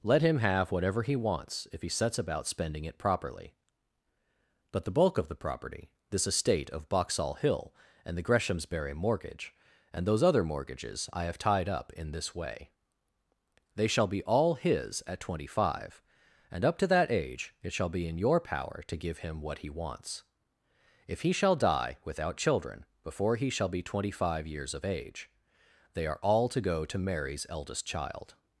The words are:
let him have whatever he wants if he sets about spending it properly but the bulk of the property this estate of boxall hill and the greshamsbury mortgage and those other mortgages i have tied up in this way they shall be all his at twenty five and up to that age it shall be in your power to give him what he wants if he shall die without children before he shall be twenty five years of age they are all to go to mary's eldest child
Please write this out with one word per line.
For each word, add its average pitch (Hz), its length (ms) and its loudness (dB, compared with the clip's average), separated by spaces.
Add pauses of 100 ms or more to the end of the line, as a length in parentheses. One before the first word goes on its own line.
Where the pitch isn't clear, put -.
let 143 200 6
him 160 160 4
have 95 320 4
whatever 95 320 2
he 139 120 0
wants 110 560 -2
if - 120 -8
he 87 60 -4
sets - 280 0
about 78 300 -2
spending 78 380 -4
it 80 120 -8
properly 65 560 -2 (1160)
but 98 140 -2
the 95 60 -4
bulk 170 280 4
of 85 80 -2
the - 80 -8
property - 560 -6 (180)
this 98 180 0
estate 95 440 2
of 78 180 -8
boxall 85 460 0
hill - 380 0 (300)
and 85 140 -4
the 87 60 -4
greshamsbury 85 680 0
mortgage 95 600 -2 (400)
and 87 120 -2
those 107 160 6
other 151 220 6
mortgages 67 720 -6
i 85 100 -4
have 85 140 -4
tied 98 320 2
up 76 240 -4
in 78 180 -8
this 78 240 -6
way 78 360 -8 (1040)
they 107 120 2
shall 110 200 4
be 92 160 -2
all 147 320 4
his 82 500 0
at 92 140 -8
twenty 78 260 -6
five - 560 -2 (480)
and 90 160 0
up 170 140 4
to 196 80 2
that 180 240 6
age 69 500 -2
it 87 100 -6
shall 90 180 0
be 85 180 0
in 82 100 -4
your 135 240 4
power - 460 -6
to - 100 -6
give 82 220 -4
him 80 200 -6
what 73 200 -6
he 76 100 -8
wants 76 540 -8 (840)
if - 140 -6
he 170 100 4
shall 190 240 4
die 71 480 2
without 80 340 -4
children 82 500 0 (160)
before 101 320 0
he 127 160 -2
shall 98 180 0
be 90 140 -2
twenty 101 280 -2
five 80 360 -2
years 73 260 -6
of 71 100 -6
age - 460 -6 (640)
they 82 140 -2
are 78 160 -4
all 110 260 4
to 131 100 0
go 85 260 2
to 101 120 -6
mary's 76 540 -2
eldest - 340 -6
child - 480 -6 (280)